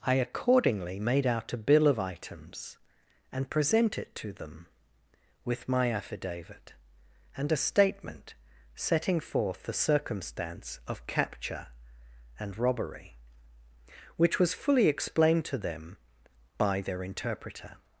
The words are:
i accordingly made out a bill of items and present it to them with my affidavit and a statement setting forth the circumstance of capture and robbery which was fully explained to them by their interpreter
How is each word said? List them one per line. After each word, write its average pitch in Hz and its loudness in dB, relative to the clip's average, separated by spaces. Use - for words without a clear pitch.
i 131 2
accordingly 117 2
made 123 2
out 117 0
a 120 -4
bill 147 6
of 127 4
items 87 -8
and 131 -4
present 214 2
it - -8
to 104 -8
them 78 -12
with 123 -4
my 127 2
affidavit 92 -6
and 143 -2
a 151 4
statement - 0
setting 170 0
forth 107 -2
the 113 -6
circumstance - -2
of - -6
capture - -4
and 101 -6
robbery 117 -2
which 165 2
was 180 2
fully 262 4
explained 160 2
to 135 -4
them 82 -6
by 98 2
their 92 -4
interpreter - -8